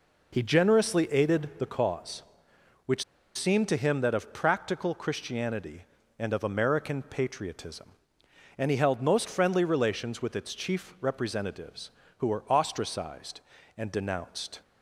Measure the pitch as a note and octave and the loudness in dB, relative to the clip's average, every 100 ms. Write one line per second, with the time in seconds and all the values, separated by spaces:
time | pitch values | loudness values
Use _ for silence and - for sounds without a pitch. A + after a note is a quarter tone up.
0 | _ _ _ B2+ A2+ D#3 F#3+ A3 G#3+ F3 | _ _ _ -4 4 4 8 6 4 0
1 | E3 C#3 D3+ E3 D3 - B2+ - A2 E2 | 4 4 4 4 0 -6 -6 0 0 0
2 | - - - _ _ _ _ _ - C3 | -8 -14 -16 _ _ _ _ _ -4 -2
3 | - _ _ - F#3 G#3 G#3+ D3 D3 C#3+ | -2 _ _ -4 0 2 2 2 2 2
4 | B2 A2 - - D#3 F3+ - F3+ F3+ D#3+ | 2 0 -4 0 2 2 -2 -4 -4 -4
5 | - D3 - A#2+ A#2 A2 E2+ E2+ - _ | -4 -6 -6 -4 -2 -4 -8 -16 -20 _
6 | _ - A2+ G#2+ G#2 G2+ A#2 D3+ D3+ C#3 | _ -8 -2 0 0 0 2 0 -2 -8
7 | - - C3 - G2 D#2 E2 - - _ | -6 -4 -4 -4 -10 -10 -14 -16 -18 _
8 | _ _ _ _ - - C3+ C3 C#3+ A#2+ | _ _ _ _ -20 -4 0 2 2 2
9 | C3+ A3 - - F3+ F#3 F3 D#3 A2+ G2 | 2 2 2 2 2 4 2 4 2 2
10 | A#2 A#2 A#2 G#2 - - - F#3 - - | -6 -4 -4 -4 -8 -10 -4 -4 -6 -4
11 | C3 - A#2 G#2+ G2 F2 D#2+ - - _ | -4 -2 -4 -2 -4 -8 -14 -14 -18 _
12 | _ _ A#2+ G#2 - C#3 D#3 - - - | _ _ -2 -2 2 2 2 -4 -4 -6
13 | D#2+ C2+ - - _ - - - A2 G2+ | -8 -10 -16 -16 _ -20 -20 -10 -4 -2
14 | G2 F#2 E2 - - - _ _ | -2 -4 -6 -12 -12 -14 _ _